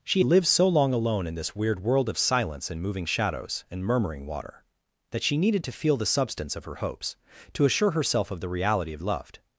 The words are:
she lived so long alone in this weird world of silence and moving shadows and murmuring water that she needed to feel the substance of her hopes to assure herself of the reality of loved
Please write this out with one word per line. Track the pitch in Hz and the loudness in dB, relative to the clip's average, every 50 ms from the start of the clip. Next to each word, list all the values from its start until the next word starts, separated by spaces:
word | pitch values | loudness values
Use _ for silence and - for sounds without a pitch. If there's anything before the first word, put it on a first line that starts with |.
| _ | _
she | - - 190 127 | 0 2 2 4
lived | 123 165 190 175 | 6 6 4 4
so | - - - 180 190 | 4 4 4 4 4
long | 180 156 139 135 127 | 6 4 4 4 2
alone | 117 113 113 110 101 90 | 2 2 2 0 0 0
in | 82 82 | -2 -4
this | 82 78 - - | -4 -6 -6 -4
weird | 104 107 110 107 87 | -2 0 0 0 0
world | 90 113 131 135 131 - | 0 2 2 2 2 0
of | - - | -2 -2
silence | - - 127 123 113 80 73 69 - - | 0 2 2 2 2 0 -4 -6 -8 -6
and | 85 82 | -6 -4
moving | 87 101 98 92 87 | -4 -2 -2 -2 -4
shadows | - - - 110 95 78 62 - - - - - _ | -2 -2 0 0 -2 -2 -4 -6 -8 -10 -10 -10 _
and | 90 92 92 | -8 -6 -2
murmuring | 101 123 127 107 82 76 69 69 | 0 0 2 0 0 -4 -6 -8
water | 73 76 69 - - - - _ _ _ _ _ _ _ _ _ _ | -8 -8 -8 -8 -10 -14 -18 _ _ _ _ _ _ _ _ _ _
that | - 110 | -6 -4
she | - - 143 | -2 0 0
needed | 151 175 220 214 196 - | 2 2 2 2 0 -2
to | - | -6
feel | - - - 156 147 117 | -10 0 2 2 2 2
the | 107 | 0
substance | - - 143 135 110 - - 78 73 - | 0 0 0 0 -2 -4 -8 -6 -6 -6
of | - - | -8 -8
her | 82 71 | -10 -8
hopes | - 113 85 62 _ - - - _ _ _ - - - - | -6 -6 -6 -6 _ -10 -10 -10 _ _ _ -20 -20 -20 -12
to | _ - 143 | _ 2 2
assure | 131 - - 208 196 | 2 4 4 2 2
herself | 151 160 139 - - 113 98 - | 2 0 -2 0 0 0 0 -2
of | 101 87 | -4 -6
the | 95 90 | -4 -4
reality | 90 90 90 104 110 98 82 78 78 | -2 0 2 2 2 0 0 -4 -6
of | 73 | -6
loved | 85 101 95 67 - - - - _ _ _ | -4 -4 -4 -4 -6 -12 -20 -20 _ _ _